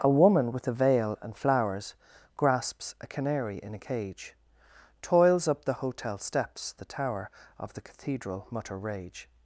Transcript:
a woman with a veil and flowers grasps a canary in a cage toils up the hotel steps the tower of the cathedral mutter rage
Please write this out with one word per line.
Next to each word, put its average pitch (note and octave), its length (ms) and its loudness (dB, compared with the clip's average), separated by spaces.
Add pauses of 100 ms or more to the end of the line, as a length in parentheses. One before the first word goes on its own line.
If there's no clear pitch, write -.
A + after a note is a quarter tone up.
a C#3 60 4
woman C#3+ 420 6
with B2+ 160 -4
a B2 40 0
veil A#2+ 500 2
and G#2+ 160 -12
flowers A2 560 0 (420)
grasps - 640 -2
a - 60 -16
canary C3+ 560 -4
in G#2 140 -10
a G#2 40 -12
cage G#2 560 -8 (680)
toils F3 440 6
up C#3+ 180 0
the C3 80 0
hotel A#2+ 440 -6
steps - 560 -6
the - 120 -14
tower A#2 440 -6 (300)
of - 140 -10
the A2 80 -10
cathedral G2 680 -8
mutter G#2 300 -8
rage G2 500 -10 (160)